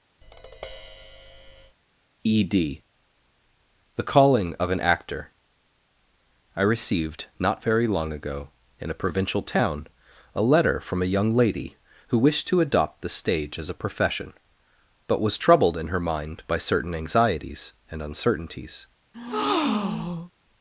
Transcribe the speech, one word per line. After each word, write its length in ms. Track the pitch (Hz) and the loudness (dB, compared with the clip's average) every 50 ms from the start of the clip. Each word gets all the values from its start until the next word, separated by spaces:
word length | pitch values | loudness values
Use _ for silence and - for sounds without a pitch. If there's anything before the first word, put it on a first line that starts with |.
| _ _ _ _ - - - - - - - - - - - - - - - - - - - - - - - - - - - - - - _ _ _ _ _ _ _ _ _ _ _ | _ _ _ _ -20 -20 -20 -20 -20 -20 -16 -14 -14 -14 -14 -16 -18 -20 -20 -20 -20 -20 -20 -20 -20 -20 -20 -20 -20 -20 -20 -20 -20 -20 _ _ _ _ _ _ _ _ _ _ _
E 200 | 113 110 110 101 | 2 2 2 2
D. 400 | 85 101 95 82 73 69 - _ _ _ _ _ _ _ _ _ _ _ _ _ _ _ _ _ _ _ _ _ _ _ | 2 2 0 0 0 -4 -10 _ _ _ _ _ _ _ _ _ _ _ _ _ _ _ _ _ _ _ _ _ _ _
THE 80 | - - | -8 -8
CALLING 500 | - - 143 139 139 135 110 92 85 82 - | 4 6 6 6 8 6 4 2 -2 -2 -2
OF 120 | 90 87 | 0 0
AN 100 | 92 - | 0 0
ACTOR 480 | - 87 85 - - - - 76 - - _ _ _ _ _ _ _ _ _ _ _ _ _ _ _ _ _ _ _ _ _ _ _ _ _ | 2 2 2 0 -2 -10 -10 -10 -10 -14 _ _ _ _ _ _ _ _ _ _ _ _ _ _ _ _ _ _ _ _ _ _ _ _ _
I 60 | - 101 | 2 2
received, 640 | 104 117 117 - - 104 87 80 78 76 - - - _ _ | 2 2 2 0 0 0 0 -2 -4 -6 -10 -14 -16 _ _
not 240 | 90 98 - - - | 0 0 0 0 -2
very 240 | 113 110 113 120 | 0 2 2 2
long 240 | 113 101 85 80 78 | 2 0 0 -2 -2
ago, 380 | 78 76 - 76 71 71 69 - _ _ _ _ _ _ | -6 -6 -6 -6 -6 -6 -8 -12 _ _ _ _ _ _
in 100 | - 82 | -8 -8
a 100 | 80 - | -6 -4
provincial 400 | - 92 78 95 98 - - 101 | -4 -2 0 0 -2 0 -2 -4
town, 460 | - - - - 127 92 76 71 73 - _ _ _ _ - - - _ _ | -4 0 0 0 0 0 -2 -6 -8 -14 _ _ _ _ -20 -20 -20 _ _
a 80 | - | 0
letter 380 | 107 120 143 123 - 85 - - | 2 4 4 4 4 2 0 -2
from 200 | - - - 90 | -4 -4 -2 -2
a 120 | 92 92 | 0 0
young 200 | 95 98 104 113 | 0 0 2 2
lady, 440 | 113 120 123 107 - - - - - _ _ _ _ - _ | 4 4 2 2 2 -2 -8 -10 -14 _ _ _ _ -20 _
who 100 | _ - | _ 0
wished 300 | 113 120 151 151 - - | 4 4 4 2 2 -2
to 140 | - 185 180 | 0 2 2
adopt 420 | 165 139 - 90 78 - - _ | 2 4 2 2 2 0 -4 _
the 60 | - - | -4 -2
stage 480 | - - - - 92 80 73 71 - - | -2 -2 0 0 0 0 -2 -4 -6 -8
as 100 | 80 82 | -8 -8
a 60 | - | -8
profession 580 | _ - 101 - - 95 85 - - - - - _ _ _ _ _ _ _ _ _ _ _ _ _ _ | _ -6 -8 -2 0 0 0 0 -4 -8 -10 -14 _ _ _ _ _ _ _ _ _ _ _ _ _ _
but 140 | - 107 - | -2 0 2
was 160 | 104 107 - | 2 0 0
troubled 400 | - - - 170 160 113 87 78 | 2 6 6 6 8 6 2 2
in 120 | 80 80 80 | 0 -6 -4
her 120 | 92 90 | -4 -2
mind 420 | 87 85 80 76 73 78 80 - - | -2 -2 -2 -4 -4 -8 -10 -12 -4
by 100 | - - | -4 -2
certain 380 | 82 - - 101 85 73 87 85 | -2 2 2 0 0 0 -2 -6
anxieties 800 | 80 80 - - 113 117 113 90 73 - 67 73 - - - _ _ _ _ | -6 -6 0 2 4 4 4 0 -2 -6 -10 -10 -10 -10 -10 _ _ _ _
and 100 | - 80 | -10 -10
uncertainties. 840 | 76 73 76 - - 123 110 71 85 80 - - 67 - - - - _ _ _ _ _ _ 233 240 240 427 427 - 415 403 339 294 220 208 208 202 190 170 165 165 175 175 165 175 180 _ _ _ _ _ _ | -8 -8 -6 0 0 0 0 0 -4 -10 -10 -12 -10 -8 -10 -10 -10 _ _ _ _ _ _ -18 -12 -6 -4 -2 0 0 0 0 0 0 0 0 -2 -4 -4 -4 -6 -6 -8 -8 -10 -14 _ _ _ _ _ _